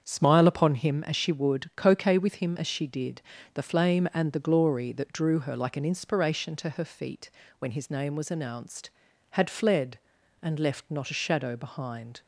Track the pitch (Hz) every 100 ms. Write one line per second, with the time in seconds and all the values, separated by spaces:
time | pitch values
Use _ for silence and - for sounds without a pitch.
0 | - - 143 165 170 - 160 131 156 143
1 | - 151 - 143 139 135 - - 196 196
2 | 208 185 196 - 175 175 165 - 147 131
3 | 127 123 - - - - - 170 175 180
4 | 180 170 156 147 147 165 160 127 123 117
5 | 135 - 160 160 135 123 123 143 151 180
6 | - 202 156 160 - 156 165 - 160 -
7 | 131 - - _ - _ 131 123 - 143
8 | 143 147 147 165 131 120 - - - _
9 | _ _ _ - 185 - 220 180 127 120
10 | _ _ _ _ 165 156 151 - _ 151
11 | 131 143 - 156 131 120 131 - 127 117
12 | 113 120